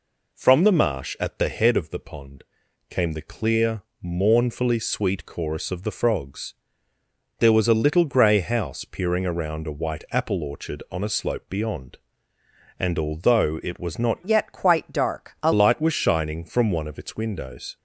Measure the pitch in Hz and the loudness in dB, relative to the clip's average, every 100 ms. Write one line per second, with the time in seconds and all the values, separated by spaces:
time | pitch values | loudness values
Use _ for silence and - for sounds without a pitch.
0 | _ _ _ _ - 135 202 170 87 67 | _ _ _ _ 4 6 6 4 2 -2
1 | - - 87 _ 80 - 113 104 78 82 | -8 -6 -6 _ -2 2 2 2 -2 -10
2 | - 76 69 69 - _ _ _ _ - | -10 -12 -12 -16 -20 _ _ _ _ -2
3 | 87 78 - - 113 113 113 110 _ _ | -2 -4 -10 -4 0 2 0 -2 _ _
4 | 87 87 101 117 123 - 123 117 - - | -6 0 4 4 2 -2 -2 0 -4 -2
5 | 98 98 - - 78 78 - 90 101 - | -2 -2 -8 -6 -4 -4 -4 -6 -6 -2
6 | 120 98 67 - - _ _ _ _ _ | 0 0 -4 -12 -14 _ _ _ _ _
7 | _ _ _ _ 113 110 107 110 135 175 | _ _ _ _ 4 4 4 4 4 2
8 | 156 131 107 104 82 120 76 - - - | 2 4 4 4 2 -4 -4 -8 -12 -4
9 | 90 87 92 85 78 78 78 73 80 78 | -2 0 -2 -2 -4 -4 -6 -4 -4 -6
10 | - 123 - 95 73 69 - 73 - 92 | -4 -4 -2 -4 -4 -8 -10 -10 -8 -6
11 | 104 - 76 71 _ 98 113 80 65 - | -4 -4 -4 -6 _ -4 -4 -6 -10 -20
12 | _ _ _ _ _ _ _ _ 92 82 | _ _ _ _ _ _ _ _ -2 0
13 | 76 78 123 117 78 78 85 - 87 82 | -2 0 4 4 2 0 -6 -6 -6 -2
14 | 117 - 190 214 - - 185 165 - 147 | -2 -2 0 0 0 -2 2 2 0 -2
15 | 123 78 - _ 156 104 104 123 160 - | -2 -4 -14 _ 2 6 4 4 0 0
16 | - 82 78 80 85 123 113 85 76 73 | 0 0 0 -6 -4 0 0 0 -2 -8
17 | - - 113 90 65 62 - - | -12 -6 -6 -6 -8 -10 -14 -16